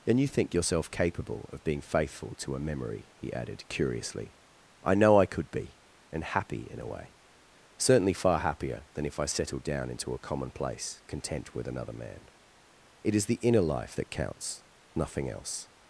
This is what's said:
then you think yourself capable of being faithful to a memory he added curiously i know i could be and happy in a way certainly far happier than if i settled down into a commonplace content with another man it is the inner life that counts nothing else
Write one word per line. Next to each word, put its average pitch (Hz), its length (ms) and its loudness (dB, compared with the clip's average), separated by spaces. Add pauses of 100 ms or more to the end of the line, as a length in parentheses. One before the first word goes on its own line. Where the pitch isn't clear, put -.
then 117 140 4
you 139 100 4
think - 260 0
yourself 85 360 2
capable - 640 -2
of - 100 -14
being 73 180 0
faithful - 540 -2
to - 200 -6
a 65 40 -6
memory 67 560 -6
he - 160 -8
added 55 380 -8
curiously 58 640 -4 (480)
i 98 140 4
know 104 240 10
i 92 80 8
could - 240 -6
be - 280 -6 (320)
and 80 120 -4
happy 71 440 -4
in - 120 -10
a 58 80 -8
way 50 300 -10 (640)
certainly 98 360 6
far 87 260 4
happier 67 560 -2
than 73 120 -2
if 69 120 -4
i 73 80 -2
settled 71 380 -2
down 67 260 -2
into 62 240 -6
a 62 100 -8
commonplace 65 840 -6
content - 480 -8
with 60 100 -6
another 62 260 -8
man 57 360 -14 (760)
it 104 140 2
is 104 100 4
the 120 140 0
inner 117 220 6
life 67 340 0
that - 160 -4
counts - 540 -6 (300)
nothing 73 360 -2
else - 400 -10 (200)